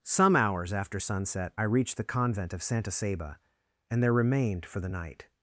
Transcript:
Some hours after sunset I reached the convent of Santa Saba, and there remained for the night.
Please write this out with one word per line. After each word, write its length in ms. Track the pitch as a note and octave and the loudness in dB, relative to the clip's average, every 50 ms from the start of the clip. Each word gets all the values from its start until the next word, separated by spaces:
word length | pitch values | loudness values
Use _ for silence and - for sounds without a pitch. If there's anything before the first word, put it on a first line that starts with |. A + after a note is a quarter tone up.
| _ | _
Some 320 | - - - F#3+ G3 F#3 | -2 2 4 6 6 6
hours 380 | C#3+ A2+ G#2 F#2+ F2 F2 F2+ G#2 | 6 4 4 2 -2 -2 -2 -2
after 260 | G2 G2 - - | -4 -4 -4 -6
sunset 560 | F#2+ - - G#2+ F#2+ G2 - - F#2+ F#2 F2 _ | -6 -4 -2 -2 -2 -4 -4 -4 -4 -4 -4 _
I 60 | - | -2
reached 340 | A2 G#2+ A2 C3 B2 - - | 0 2 2 2 2 0 -4
the 80 | - A2+ | -8 -8
convent 480 | - - B2+ B2 A#2+ G#2+ G2+ F#2 F2 | -4 -2 0 0 0 0 -2 -4 -4
of 100 | - F2 | -6 -8
Santa 280 | - - A#2+ A#2 G#2 G2+ | -4 -2 -2 -2 -2 -4
Saba, 480 | - - A2 G2+ G2 E2+ D#2+ D2+ D2 _ _ _ _ _ _ _ _ _ _ _ | -4 -4 -2 -2 -2 -4 -6 -10 -12 _ _ _ _ _ _ _ _ _ _ _
and 140 | A2+ A#2+ | 0 2
there 100 | A#2+ A#2+ | 4 4
remained 540 | A#2+ A#2+ A#2 A#2+ C3+ C#3 C3 A2 F#2+ F2 - | 4 4 4 4 2 2 2 0 -2 -4 -6
for 120 | - - G2+ | -6 -8 -6
the 100 | F2 | -6
night. 420 | F#2 F#2 F2+ E2+ D#2 - - - _ _ _ | -4 -6 -6 -8 -8 -12 -16 -20 _ _ _